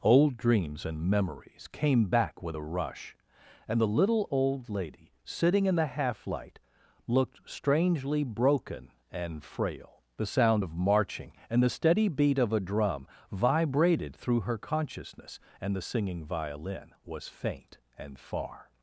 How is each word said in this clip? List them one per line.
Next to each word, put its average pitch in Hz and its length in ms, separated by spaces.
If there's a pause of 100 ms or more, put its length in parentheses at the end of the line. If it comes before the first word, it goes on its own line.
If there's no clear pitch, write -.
Old 131 320
dreams 98 480
and 80 240
memories 92 640
came 131 340
back 101 360
with 80 160
a 78 60
rush, 78 560 (500)
and 113 140
the 110 60
little 196 440
old 135 380
lady 95 420 (140)
sitting 185 400
in 185 100
the 165 120
half 131 380
light 69 320 (480)
looked 127 400
strangely 151 760
broken 113 680 (200)
and 85 320
frail. - 580 (140)
The 110 100
sound 113 380
of 82 140
marching 95 580 (160)
and 120 140
the 123 80
steady 190 380
beat 143 280
of 117 160
a 104 80
drum 95 460 (240)
vibrated 135 840
through 120 260
her 107 180
consciousness - 800 (240)
and 98 120
the 92 80
singing 92 420
violin 80 680 (120)
was 80 240
faint - 500 (180)
and 71 220
far. - 520 (120)